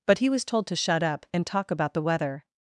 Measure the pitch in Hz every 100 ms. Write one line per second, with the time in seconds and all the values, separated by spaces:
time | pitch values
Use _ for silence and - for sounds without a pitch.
0 | - 196 262 269 - 226 196 175 - 165
1 | 165 147 - 175 175 196 190 160 151 165
2 | 160 165 143 139 _ _